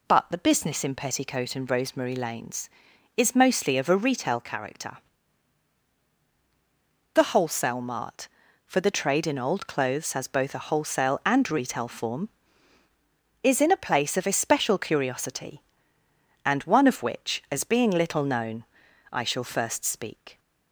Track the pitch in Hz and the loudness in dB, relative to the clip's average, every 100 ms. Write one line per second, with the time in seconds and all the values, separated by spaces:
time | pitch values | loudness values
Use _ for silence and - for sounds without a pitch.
0 | _ 180 - 175 302 302 160 - 143 135 | _ 2 2 0 2 2 0 -4 -6 -6
1 | 135 - 135 135 123 135 131 127 131 139 | -6 -6 -4 -4 -4 -6 -2 -2 -2 -6
2 | 127 127 120 117 - - - _ _ _ | -6 -4 -6 -8 -10 -12 -12 _ _ _
3 | _ - 247 254 254 - - 131 135 190 | _ 0 2 6 4 4 0 0 2 2
4 | 247 247 - 120 - 110 104 - 107 - | 2 -2 -2 -2 -4 -10 -10 -12 -14 -14
5 | _ _ _ _ _ _ _ _ _ _ | _ _ _ _ _ _ _ _ _ _
6 | _ _ _ _ _ _ _ _ _ _ | _ _ _ _ _ _ _ _ _ _
7 | _ - 294 214 160 - 131 123 123 117 | _ 2 4 2 0 -2 -2 -2 -6 -8
8 | - - - _ _ _ _ 185 196 - | -8 -12 -20 _ _ _ _ 0 0 0
9 | 151 143 165 139 127 196 - - 131 143 | 0 0 -2 -2 -2 -4 -4 -2 0 -2
10 | - 135 127 135 135 131 - 156 151 - | -4 -6 -2 -2 -2 -6 -2 -2 -2 0
11 | 131 139 190 254 254 156 123 135 120 - | 0 2 2 2 2 -2 -4 -6 -6 -6
12 | 113 123 208 _ _ _ _ _ _ _ | -6 -4 -8 _ _ _ _ _ _ _
13 | _ _ _ _ 254 262 302 381 - 156 | _ _ _ _ 2 4 4 2 2 0
14 | 147 190 196 185 - 285 - 190 - 151 | 2 -2 -2 -2 2 2 4 0 2 0
15 | 131 123 - - 160 147 _ _ _ _ | 0 -4 -10 -10 -14 -16 _ _ _ _
16 | _ _ _ _ 139 143 156 226 277 - | _ _ _ _ -2 -2 4 6 6 4
17 | 117 - - - _ 139 - 240 240 170 | -4 -4 -6 -8 _ -6 0 2 4 4
18 | 170 156 143 120 113 113 - _ _ _ | 2 0 0 -2 -4 -8 -12 _ _ _
19 | _ 127 117 131 123 131 117 - - - | _ -6 -4 -4 -4 -4 -2 -4 -6 -6
20 | 113 - - - _ _ _ | -10 -14 -20 -20 _ _ _